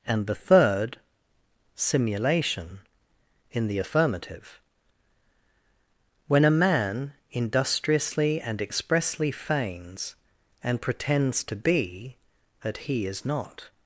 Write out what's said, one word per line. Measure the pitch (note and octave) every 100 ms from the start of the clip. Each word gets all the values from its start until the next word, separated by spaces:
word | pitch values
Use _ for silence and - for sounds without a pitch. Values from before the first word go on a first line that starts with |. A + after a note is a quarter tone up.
And | - A2
the | G#2
third, | G2+ - F#3 B2 G2 A2+ - _ _ _ _ _ _ _
simulation, | - - C#3 A2+ G2+ B2 E3+ - - E2+ F#2+ _ _ _ _ _ _ _
in | A#2+ A2
the | G2
affirmative; | F2+ D3+ D#3+ F2+ - F2 - - _ _ _ _ _ _ _ _ _ _ _ _ _ _ _ _ -
when | C#3+
a | D3+ D#3
man | F#3 D3 G2+ A2 C#3 - _
industriously | B2 A#2 B2+ - - - D3+ - - D3+ D#3
and | A#2+ G#2+
expressly | G#2 - - E3 - - D3+
feigns | - - D3 A2 F2 F2 F#2+ - - _ _ _ _
and | B2 A#2+
pretends | - - - C#3+ C3+ -
to | -
be, | G#2 D#3+ F3 F#2 F2+ B2 - _ _ _ _
that | A2+ - -
he | B2+
is | F#2+ G2
not. | B2+ C#3+ - - - _